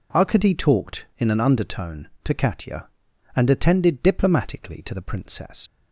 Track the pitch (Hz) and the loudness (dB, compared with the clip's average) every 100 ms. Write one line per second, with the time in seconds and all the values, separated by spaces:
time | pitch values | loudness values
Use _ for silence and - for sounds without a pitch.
0 | _ - 185 202 202 175 - 110 - - | _ -2 2 2 2 2 2 2 0 -12
1 | - _ 113 107 120 123 107 - 87 78 | -14 _ 0 2 2 2 0 -6 -8 -10
2 | 73 - - 147 127 - - - - _ | -14 -10 -6 -2 -2 -2 -10 -10 -12 _
3 | _ _ _ - 123 135 - 185 175 143 | _ _ _ 0 2 4 4 4 2 2
4 | 185 185 190 160 - - - 85 - 95 | 0 2 2 0 -2 -10 -12 -12 -8 -10
5 | - 95 - - - - - _ _ | -6 -8 -6 -8 -8 -12 -12 _ _